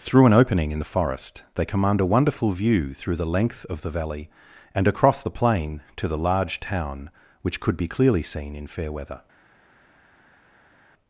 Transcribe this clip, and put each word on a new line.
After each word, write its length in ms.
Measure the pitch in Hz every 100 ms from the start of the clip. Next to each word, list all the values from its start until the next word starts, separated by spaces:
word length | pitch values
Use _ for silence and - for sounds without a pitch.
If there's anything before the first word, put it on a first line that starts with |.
Through 220 | - 131
an 80 | 127
opening 380 | 107 127 95 78
in 100 | 76
the 60 |
forest, 580 | 76 92 78 67 - - _
they 100 | -
command 340 | 82 101 98 101
a 60 |
wonderful 460 | 92 113 147 - 110
view 420 | 90 110 104 71
through 240 | 67 - 82
the 100 | 82
length 400 | 90 117 - -
of 120 | 80
the 100 | 85
valley 400 | 80 80 76 76 _ - - _
and 140 | 95 101
across 380 | - 139 -
the 80 | 107
plain 500 | - 120 104 76 76 - -
to 100 | 90
the 120 | 78
large 420 | 85 95 90 -
town 500 | - 95 76 69 71 _ _ _
which 200 | 92 -
could 180 | - 87
be 100 | 85
clearly 340 | - 131 95
seen 320 | - 80 73
in 120 | 73 73
fair 260 | - 78
weather. 300 | 76 69 65 _ _ _ _ _ _ _ _ _ _ _ _ _ _ _ _ _ _